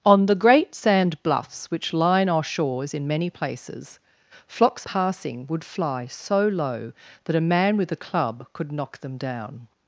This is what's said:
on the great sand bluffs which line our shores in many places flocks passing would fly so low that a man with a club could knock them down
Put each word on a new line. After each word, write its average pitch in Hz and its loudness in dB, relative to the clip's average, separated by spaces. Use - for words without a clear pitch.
on 196 8
the 202 4
great 240 6
sand 190 2
bluffs - -4
which - -6
line 180 2
our 160 2
shores 139 -4
in 143 -6
many 156 -2
places 131 -10
flocks - 0
passing 165 -6
would 160 -6
fly 131 -6
so 202 -2
low 131 -4
that 160 -2
a 165 2
man 175 2
with 190 -2
a 160 -4
club 123 -4
could 147 -8
knock 147 -8
them 131 -10
down 120 -10